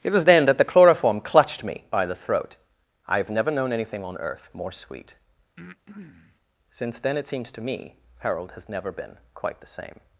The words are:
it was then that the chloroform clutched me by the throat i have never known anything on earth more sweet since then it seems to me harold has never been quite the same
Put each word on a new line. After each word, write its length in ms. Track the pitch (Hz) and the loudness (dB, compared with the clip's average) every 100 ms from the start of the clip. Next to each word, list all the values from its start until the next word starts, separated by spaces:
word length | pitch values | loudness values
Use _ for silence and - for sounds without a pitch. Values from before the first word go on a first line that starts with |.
it 80 | 185 | 0
was 140 | 196 | 2
then 220 | 160 170 139 | 6 6 6
that 120 | 131 | 4
the 60 | |
chloroform 560 | 143 185 180 156 120 107 | 4 8 8 6 2 0
clutched 440 | - 160 135 - | 4 4 4 -4
me 200 | 107 - _ | -8 -10 _
by 160 | 104 90 | -2 -2
the 100 | 90 | -6
throat 400 | - 95 - - _ _ _ _ - | -2 -4 -4 -16 _ _ _ _ -4
i 100 | 101 | -2
have 120 | 92 | 0
never 220 | 107 113 | -2 -2
known 200 | 147 131 | -2 -2
anything 320 | 117 110 104 | -4 -4 -8
on 140 | 92 90 | -8 -8
earth 320 | 76 - - | -8 -10 -16
more 180 | - 90 | -12 -10
sweet 440 | - - 65 - _ _ _ _ - 175 180 - 208 170 87 80 _ _ _ _ | -12 -16 -18 -18 _ _ _ _ -20 -20 -20 -20 -20 -20 -20 _ _ _ _ _
since 300 | - 120 113 | -10 -8 -6
then 180 | 135 147 | -4 -4
it 100 | 139 | -6
seems 240 | 135 117 | -10 -10
to 80 | - | -10
me 340 | 117 113 - _ _ _ | -8 -8 -12 _ _ _
harold 340 | 113 85 90 | -6 -6 -8
has 160 | - - | -16 -10
never 240 | 98 95 | -8 -8
been 240 | 80 52 - _ | -10 -14 -18 _
quite 260 | - - - | -10 -10 -10
the 60 | - | -18
same 340 | - - - _ | -16 -16 -20 _